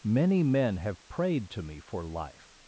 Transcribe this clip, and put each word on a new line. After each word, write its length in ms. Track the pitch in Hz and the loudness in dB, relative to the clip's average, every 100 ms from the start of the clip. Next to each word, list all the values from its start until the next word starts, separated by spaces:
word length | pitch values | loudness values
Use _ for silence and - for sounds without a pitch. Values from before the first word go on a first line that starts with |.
Many 380 | 107 117 175 190 | 2 4 4 4
men 360 | 151 135 127 92 | 4 4 2 0
have 320 | 101 92 - | -4 -8 -10
prayed 420 | - 185 156 98 | -2 0 0 -4
to 120 | - | -8
me 180 | 78 76 | -8 -10
for 240 | - 98 | -8 -8
life. 520 | 82 82 76 - - - | -6 -6 -8 -12 -20 -20